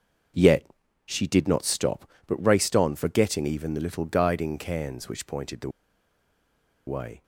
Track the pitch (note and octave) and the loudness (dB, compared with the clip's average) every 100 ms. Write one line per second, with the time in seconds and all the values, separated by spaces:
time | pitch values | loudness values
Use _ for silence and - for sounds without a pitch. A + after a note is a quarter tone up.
0 | _ _ _ F2+ F2+ D#2 _ _ _ _ | _ _ _ 6 6 6 _ _ _ _
1 | - - G2 F#2 E2+ E2 - - C2+ - | -10 -6 2 2 2 0 -2 -2 -2 -4
2 | - _ - F2+ G#2+ G2+ - A2 E2 D2 | -14 _ -8 0 4 4 4 2 2 0
3 | E2+ A2 G#2+ - D2 D2+ D#2+ D2+ E2+ - | -2 0 0 0 -4 -4 -4 -4 -6 -6
4 | E2 F2+ F2 E2+ D#2+ D2+ - E2+ C#2+ B1+ | -2 0 2 0 -4 -6 -6 -6 -6 -10
5 | - A1 - C#2+ C#2 B1 C2+ - _ _ | -12 -12 -8 -10 -10 -10 -10 -12 _ _
6 | _ _ _ _ _ _ _ _ - C2+ | _ _ _ _ _ _ _ _ -10 -8
7 | A#1 - | -8 -14